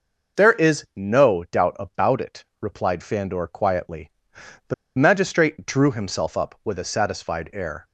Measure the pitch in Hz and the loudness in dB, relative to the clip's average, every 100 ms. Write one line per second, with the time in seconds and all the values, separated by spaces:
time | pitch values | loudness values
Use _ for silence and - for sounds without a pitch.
0 | _ _ _ - 214 220 160 147 - - | _ _ _ 4 4 6 2 2 -6 -10
1 | 98 120 135 90 85 104 90 - 98 - | 0 4 6 4 -2 0 0 0 -12 -2
2 | 98 131 - - _ _ 104 - 98 87 | 0 0 -6 -14 _ _ -12 -4 -4 -4
3 | - 107 98 92 85 - 101 90 - 80 | -4 -6 -4 -6 -8 -2 -2 -2 -6 -14
4 | 76 _ _ - - - _ 131 _ - | -14 _ _ -20 -20 -20 _ -10 _ 2
5 | 156 196 185 - 156 - - 131 143 117 | 4 4 0 0 0 -2 -6 0 0 0
6 | 98 - 82 98 78 _ 113 92 87 110 | -8 -6 -4 -4 -6 _ -8 -8 -6 -4
7 | 101 92 - 82 80 104 85 76 _ | -4 -4 -8 -8 -8 -10 -10 -10 _